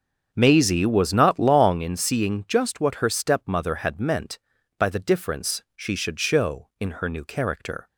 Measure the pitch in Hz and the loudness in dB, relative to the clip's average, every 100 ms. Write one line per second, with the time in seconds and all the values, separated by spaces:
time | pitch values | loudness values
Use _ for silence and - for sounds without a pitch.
0 | _ _ _ - 123 156 113 87 104 107 | _ _ _ 4 6 6 4 2 2 2
1 | 87 101 165 - 117 147 107 85 82 90 | 2 4 2 4 4 6 4 2 -4 -4
2 | - 123 101 101 - 233 247 - 147 - | -2 -2 -2 -4 -2 -2 -2 -2 -4 0
3 | 117 - - 139 - 90 82 78 82 76 | -2 -2 0 -2 0 -4 -2 -4 -4 -4
4 | 139 135 110 - _ _ _ _ 101 95 | -4 -4 -6 -18 _ _ _ _ -2 -2
5 | - 180 - 73 - - _ - - 95 | -2 -2 -2 -6 -6 -8 _ -12 -8 -6
6 | - 78 - 156 95 69 - _ 95 85 | -6 -6 0 0 0 -6 -16 _ -8 -6
7 | 87 80 73 - 113 76 - - _ | -6 -6 -8 -4 -4 -4 -8 -12 _